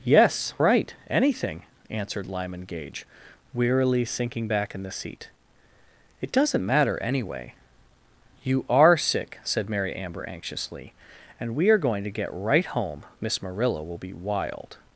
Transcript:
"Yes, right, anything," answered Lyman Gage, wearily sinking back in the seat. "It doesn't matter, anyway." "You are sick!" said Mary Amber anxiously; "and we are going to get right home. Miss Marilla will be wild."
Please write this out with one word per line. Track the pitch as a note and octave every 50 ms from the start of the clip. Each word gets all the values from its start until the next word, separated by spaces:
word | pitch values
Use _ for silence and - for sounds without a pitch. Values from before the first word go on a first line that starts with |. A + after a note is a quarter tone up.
| -
"Yes, | A#2+ C3+ G3 A#3+ - - - - - - -
right, | D3 F#3 A#3+ G#3+ - - - - - -
anything," | G2 D#3+ A#3+ D4 A#3+ - - G2 D#2+ E2+ - _ _ _ _ _
answered | - A2 G2+ - - G#2 F#2+
Lyman | - F#2+ F#2 F#2 F2+ F#2 F2+ F2+
Gage, | - F2 E2 D2 - - - - _ - - - - - _ _ _ -
wearily | A#2+ A#2+ A#2+ B2+ C3 C3 C3 B2+ B2 A#2+
sinking | - - - B2 A#2 - A#2 A2+
back | G#2+ A2+ G#2 G#2 - -
in | G2 F#2+
the | F#2
seat. | - - - - - _ - - _ _ _ _ _ _ _ _ _ _ _ _ _ _ _ _ _ _
"It | - C3+
doesn't | - C4 D4 D4+ - A#2+ F#2
matter, | G2+ B2 D3 C#3+ A2+ F#2+ - -
anyway." | A2+ C3+ C3+ A2 E2 C2+ B1+ A#1+ - - _ _ _ _ _ _ _ _ _ _ _ _ _ _ - - - -
"You | C3 C3+ C3 - -
are | A#2+ C3+ D3+ E3+ E3+
sick!" | D3 - - - G2+ - - - - -
said | - - A2+ G2+ G#2
Mary | G#2+ G2+ G2 F#2 -
Amber | - F#2+ F2 E2+ F2+ -
anxiously; | - F#2 F2 - - - - - - - C#2+ C2 - _ _ - - - - - - - -
"and | B2 A#2 A2+
we | C#3 F3+ G#3
are | A3
going | G3+ D#3+ B2+ G#2+ G2+ G2+
to | G#2
get | G2 A2 G2 - -
right | F2+ G2 A2 C3 E3+ F#3
home. | - - A#2+ G#2 E2 D2 D#2 - - - _
Miss | G#2+ G#2+ - - -
Marilla | F#2 F#2 G2 A#2+ B2+ F#2+ D#2 D#2
will | E2 F2 -
be | - F#2 F#2
wild." | F2 F2+ G2+ G#2 G2 E2+ A#1+ - - - - - - _ _ _